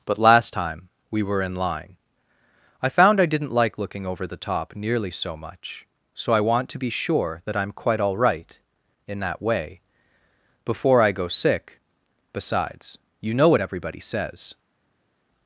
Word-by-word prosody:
but 105 0 -2
last 115 +1 +8
time 85 +1 -6 0.2
we 110 -1 -1
were 100 -1 -1
in 95 -1 -4
line 90 0 -5 0.9
I 130 - +1
found 190 +7 +7
I 180 - +5
didn't 150 -2 -2
like 120 -2 +2
looking 100 -2 -7
over 90 -1 -5
the - - -10
top - - -5
nearly 105 -2 -2
so 80 -1 -5
much... 80 0 -13 0.3
so - - -1
I 110 - +5
want 120 +4 +1
to - - -9
be 125 -2 -3
sure 85 -6 -1
that 105 +1 -5
I'm 100 0 -2
quite 115 -1 -1
all 100 -2 0
right... 110 -10 0 0.5
in 100 0 -8
that 95 -3 -5
way... - - -2 0.8
before 130 -3 +4
I 105 -2 +6
go 90 -2 -4
sick.... 85 - 0 0.5
Besides, - - -3 0.2
you 110 +2 -4
know 150 +6 +7
what 160 - +5
everybody 95 -3 -6
says....' - - -2
105 Hz, 165 wpm, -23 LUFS, 95-120 Hz, 0.9 s, last